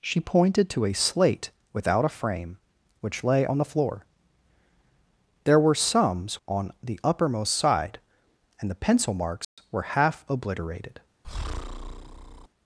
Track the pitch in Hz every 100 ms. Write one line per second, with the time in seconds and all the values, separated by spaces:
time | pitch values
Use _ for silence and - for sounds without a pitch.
0 | - 165 - 180 180 196 190 - 104 98
1 | - 165 180 - - _ _ 107 90 98
2 | 151 - - 90 85 92 _ _ _ _
3 | 107 - 120 135 139 139 147 151 131 101
4 | _ _ _ _ _ _ _ _ _ _
5 | _ _ _ _ - 151 156 147 - 226
6 | 151 90 101 - - 98 98 - 120 110
7 | 143 170 160 110 107 - 151 95 76 -
8 | _ _ _ _ _ _ 101 92 - -
9 | - 95 85 85 - - _ 107 - 139
10 | 151 - - 135 104 92 82 78 - -
11 | _ _ - - - - - - - -
12 | - - - - - _